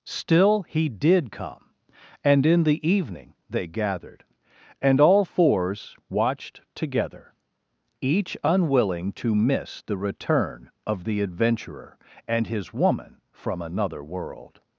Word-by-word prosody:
Still 195 +5 +3
he 155 -2 -1
did 150 - +2
come, - - -11 0.5
and 140 -1 +5
in 170 +1 +5
the 155 0 +1
evening 175 - -1 0.2
they 90 - -3
gathered, 95 +1 -5 0.6
and 135 0 +4
all 195 +7 +7
fours 100 - +1
watched - - -2
together, - - -4 0.7
each 180 +8 0
unwilling 125 - +2
to 115 -3 -1
miss 120 +6 0
the 105 -3 -3
return 95 -10 -2 0.2
of 105 -4 -3
the 105 0 -2
adventurer 110 +5 -2 0.3
and 115 0 0
his 105 -6 -5
woman - - 0
from 90 - -6
another 85 -3 -4
world. 90 +4 -10
115 Hz, 120 wpm, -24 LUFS, 95-160 Hz, 0.7 s, all